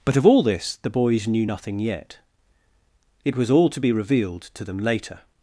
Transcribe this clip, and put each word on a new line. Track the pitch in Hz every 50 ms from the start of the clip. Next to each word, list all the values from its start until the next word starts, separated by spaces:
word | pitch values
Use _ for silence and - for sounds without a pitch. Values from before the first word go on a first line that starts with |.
| _
But | 139 127
of | 139 131
all | 202 269 269 156
this | 113 98 85 - - - _
the | - 123
boys | 113 127 123 120 117 113 101
knew | 113 110 113 110
nothing | 107 107 - - 110 101 101
yet. | 107 113 98 80 - _ - _ _ _ _ _ _ _ _ _ _ _ _ _ _ _ _ _ _ _ _ _ _
It | 143 139
was | 127 123 110
all | 135 160 175 151
to | - 135
be | 131 123
revealed | 113 110 104 101 139 123 104 90 87 87 - - _
to | - 98
them | 92 92 95
later. | 104 113 117 107 - - - - _ _ _ _